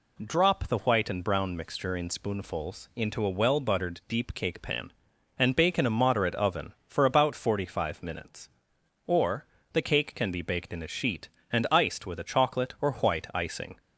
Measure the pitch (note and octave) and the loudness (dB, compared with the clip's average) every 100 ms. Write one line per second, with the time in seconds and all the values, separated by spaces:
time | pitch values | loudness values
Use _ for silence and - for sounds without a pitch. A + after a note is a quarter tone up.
0 | _ - G#2+ E3 G3 F#3+ - A2 - A2+ | _ -14 -2 4 4 2 0 2 4 4
1 | G#2+ F2+ F2+ G2 F#2+ E2+ E2+ - F#2 F2+ | 2 -2 2 2 2 -4 -6 -6 -4 -2
2 | F2 - G2+ G2+ - E2 D#2 - - - | -4 -6 -4 -6 -4 -6 -6 -10 -14 -4
3 | G#2+ A2 G#2 F#2 A#2 D3 B2 F#2+ F2+ E2+ | -4 0 -2 2 2 2 2 0 0 -6
4 | _ A#2 - - F#2 - - A#1+ - _ | _ -4 -4 -6 -6 -6 -8 -8 -10 _
5 | _ _ _ - B2+ C3 E3+ E3+ B2+ A2 | _ _ _ 0 2 4 2 2 2 4
6 | B2+ A#2 F2+ - G2+ E2+ - _ _ - | 2 4 0 2 0 0 -10 _ _ 2
7 | C3+ C#3+ D3+ - A#2+ G#2 F#2 - D#2+ D#2 | 4 4 2 0 0 0 -2 -2 -4 -4
8 | F2 D#2 - - - _ _ _ _ _ | -8 -10 -12 -20 -20 _ _ _ _ _
9 | - F3 G2 A#2 - _ _ D#3+ - D3 | 0 2 2 -2 -8 _ _ -2 2 2
10 | D3 - G#2 F2+ E2 F2 - E2+ D#2+ - | 2 -4 -2 -2 -2 -4 -4 -8 -8 -4
11 | B2+ D#2+ - _ _ A#2+ A#2 E3 C3 - | -4 -4 -12 _ _ 0 4 2 2 -4
12 | G2 E2+ - C3 B2+ - B2+ - C#3+ B2+ | -8 -8 0 2 2 0 -4 -2 -2 2
13 | G#2+ E2 - F2+ F2 - - - _ | 2 2 -4 -4 -4 -6 -10 -12 _